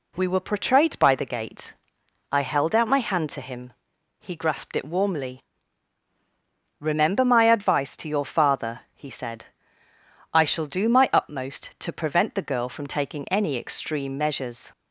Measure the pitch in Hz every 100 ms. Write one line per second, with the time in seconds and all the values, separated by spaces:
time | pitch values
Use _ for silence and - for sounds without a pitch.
0 | _ - 185 185 - 208 - 262 320 -
1 | 143 135 135 120 113 - - - _ _
2 | _ _ _ 143 135 147 156 220 226 208
3 | - 185 156 - 123 123 123 _ _ _
4 | _ _ - 165 160 - - 147 151 175
5 | 202 165 131 127 _ _ _ _ _ _
6 | _ _ _ _ _ _ _ _ 151 151
7 | 156 208 254 240 226 226 196 156 139 -
8 | 156 147 139 - 147 139 113 117 _ _
9 | 139 - 123 113 - _ _ _ _ _
10 | _ _ _ 160 156 - 151 180 220 247
11 | 269 170 - 143 131 - - _ - -
12 | 156 170 208 - 165 127 123 - 143 -
13 | 143 147 - 208 190 127 - - - 151
14 | 139 135 151 - 123 120 - _ _